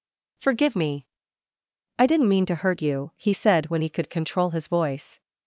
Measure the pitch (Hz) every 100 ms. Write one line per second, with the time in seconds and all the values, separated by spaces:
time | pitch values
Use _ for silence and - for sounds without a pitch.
0 | _ _ _ _ 269 240 285 202 156 143
1 | _ _ _ _ _ _ _ _ _ -
2 | 254 320 220 196 185 170 190 175 151 139
3 | 143 _ 208 196 220 170 151 165 160 -
4 | 156 170 160 - 180 165 - 175 156 135
5 | - - _ _